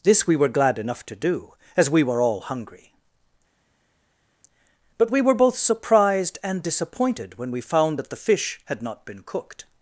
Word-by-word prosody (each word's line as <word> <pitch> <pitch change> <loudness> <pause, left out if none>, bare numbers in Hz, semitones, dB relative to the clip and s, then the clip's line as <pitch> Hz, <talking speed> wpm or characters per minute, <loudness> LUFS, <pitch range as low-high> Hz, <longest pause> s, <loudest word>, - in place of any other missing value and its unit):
This 210 +3 +6
we 170 - +4
were 145 -2 +3
glad 130 -2 +2
enough 120 +3 -7
to - - -11
do, 175 +3 -3 0.2
as 175 -5 +5
we 160 +1 +5
were 125 -4 +1
all 115 -5 +1
hungry. 120 0 -11 2.1
But 230 0 +3
we 270 +2 +3
were 265 0 +5
both 255 0 +4
surprised 205 -6 +3
and 190 -2 -4
disappointed 175 - -3
when 125 +1 -7
we 125 0 -6
found 155 -1 +1
that 135 - -8
the - - -9
fish - - 0
had - - -7
not 115 -3 -10
been 100 -2 -15
cooked. - - -10
165 Hz, 175 wpm, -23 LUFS, -, 2.1 s, This